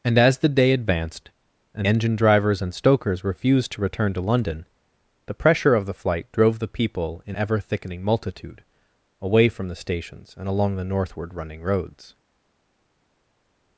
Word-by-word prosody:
And 120 -1 +1
as 125 +2 +6
the 160 - +3
day 130 -2 +4
advanced 85 -10 -2 0.5
and 100 -2 -2
engine 115 +2 +2
drivers 105 -2 +4
and 90 -2 -5
stokers 105 -9 +2
refused 130 +6 +1
to - - -8
return 100 +1 -1
to 90 - -5
London, 95 -6 -2 0.6
the - - -8
pressure 155 -4 +4
of 100 -3 0
the 100 - -6
flight 90 +5 -4
drove 110 0 +3
the 110 - -5
people 90 -7 -4
in 100 -2 -10
ever 105 +2 -1
thickening 95 -3 -7
multitude 105 -3 -4 0.6
away 110 +4 +5
from 95 -3 -8
the 85 - -9
stations 85 -2 -9
and 95 - -11
along 100 0 -1
the 90 - -5
northward 90 -3 -5
running 80 -1 -11
roads. 95 0 -5
100 Hz, 160 wpm, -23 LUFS, 90-115 Hz, 0.6 s, as